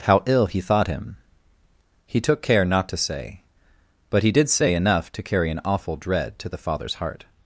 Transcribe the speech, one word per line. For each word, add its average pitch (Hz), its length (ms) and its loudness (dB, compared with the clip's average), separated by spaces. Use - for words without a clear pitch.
How 101 220 4
ill 127 220 2
he 95 140 -4
thought 107 260 2
him 110 300 -8
he - 140 -2
took 147 220 0
care 104 240 4
not 92 240 2
to 90 80 -6
say, 69 460 -8
but 104 140 2
he 110 80 4
did 143 180 4
say - 240 2
enough 87 400 0
to - 100 -10
carry 87 260 0
an 80 140 -6
awful 95 320 -4
dread 82 440 -4
to - 100 -10
the - 80 -8
father's - 380 -6
heart. - 300 -8